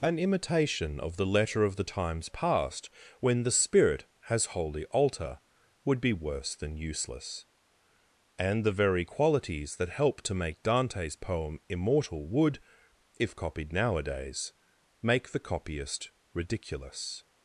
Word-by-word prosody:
An 165 Hz, 0 st, +3 dB
imitation 160 Hz, -, +1 dB
of 80 Hz, +4 st, -6 dB
the 100 Hz, -, +2 dB
letter 105 Hz, +2 st, +4 dB
of 100 Hz, -2 st, +2 dB
the 100 Hz, -, -1 dB
times 85 Hz, -3 st, -3 dB
past, -, -, 0 dB, 0.3 s
when 120 Hz, -1 st, +3 dB
the 125 Hz, -, +1 dB
spirit -, -, +6 dB, 0.2 s
has 115 Hz, -1 st, +2 dB
wholly 75 Hz, -1 st, -4 dB
alter, 140 Hz, -1 st, +1 dB, 0.4 s
would 135 Hz, -3 st, +3 dB
be 125 Hz, -3 st, +3 dB
worse 75 Hz, -6 st, -4 dB
than 75 Hz, +1 st, -8 dB
useless; 75 Hz, -5 st, -5 dB, 0.9 s
and 100 Hz, +4 st, +1 dB
the 110 Hz, -, +4 dB
very 95 Hz, -3 st, +3 dB
qualities 115 Hz, -, +1 dB
that 90 Hz, -, -1 dB
help 85 Hz, -, +2 dB
to -, -, -2 dB
make 85 Hz, -3 st, -3 dB
Dante's 110 Hz, -10 st, +1 dB
poem 80 Hz, -4 st, -5 dB
immortal 90 Hz, -, +1 dB
would, 150 Hz, -, +3 dB, 0.6 s
if -, -, 0 dB
copied 80 Hz, 0 st, -6 dB
nowadays, 65 Hz, -7 st, -1 dB, 0.5 s
make -, -, +3 dB
the -, -, -2 dB
copyist 75 Hz, -3 st, -5 dB, 0.2 s
ridiculous. 85 Hz, +6 st, -6 dB
95 Hz, 135 wpm, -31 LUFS, 80-120 Hz, 0.9 s, spirit